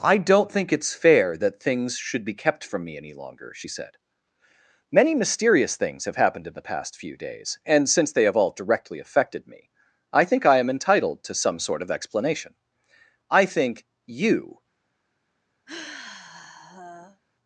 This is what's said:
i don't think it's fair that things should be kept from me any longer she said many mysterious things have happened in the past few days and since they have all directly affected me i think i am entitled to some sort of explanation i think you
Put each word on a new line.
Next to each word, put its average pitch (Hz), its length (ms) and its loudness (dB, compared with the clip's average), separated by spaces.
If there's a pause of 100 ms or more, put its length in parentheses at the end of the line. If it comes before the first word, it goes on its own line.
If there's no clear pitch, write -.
i 185 140 4
don't 196 340 2
think 185 220 -2
it's - 220 -4
fair 104 420 6
that 98 240 -2
things 123 380 -4
should - 260 -6
be 104 100 -8
kept - 300 -4
from 87 220 -8
me 78 100 -12
any 76 160 -14
longer 64 420 -16
she - 140 -14
said - 320 -12 (960)
many 294 240 4
mysterious 202 600 2
things 71 280 -6
have 98 120 -6
happened 95 300 0
in 80 80 -12
the 76 80 -16
past - 340 -8
few 71 200 -12
days 67 500 -12
and 147 240 2
since 156 220 2
they 123 100 2
have 101 140 4
all 95 160 4
directly 95 480 -4
affected - 480 -2
me - 220 -20 (420)
i 151 120 4
think 254 220 0
i 139 120 8
am 123 120 2
entitled 135 540 0
to 95 100 -12
some 87 240 -2
sort 80 240 -6
of 85 80 -10
explanation 107 640 -6 (760)
i 190 160 4
think 135 440 -4 (180)
you 120 540 -2 (2750)